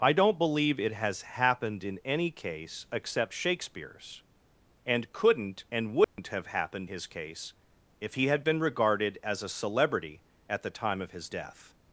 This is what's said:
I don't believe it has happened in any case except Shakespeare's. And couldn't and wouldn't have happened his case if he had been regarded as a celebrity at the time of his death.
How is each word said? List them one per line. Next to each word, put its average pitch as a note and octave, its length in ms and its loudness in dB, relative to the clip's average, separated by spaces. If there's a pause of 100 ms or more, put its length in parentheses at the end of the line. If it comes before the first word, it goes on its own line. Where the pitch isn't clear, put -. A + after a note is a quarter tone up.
I C#3 100 6
don't F#3+ 260 6
believe D3+ 400 2
it G#2+ 140 0
has G#2 280 -2
happened A#2+ 640 0
in G2 200 -6
any D#3 280 0
case D#2+ 600 -8
except A#2 420 -2
Shakespeare's. - 920 -6 (600)
And A#2+ 280 0
couldn't A2 600 2
and A2+ 220 -2
wouldn't C#3 360 2
have F#2+ 180 -6
happened F2+ 420 -4
his F2+ 240 -10
case D#2+ 460 -12 (460)
if G#2+ 140 -8
he C3 140 2
had C#3+ 160 2
been D#3+ 160 2
regarded G#2+ 640 2
as G#2 180 -2
a G2+ 60 -6
celebrity G#2 760 0 (260)
at G2+ 140 -2
the G2+ 80 -4
time F#2+ 320 -2
of E2+ 80 -8
his E2+ 200 -12
death. - 480 -10 (180)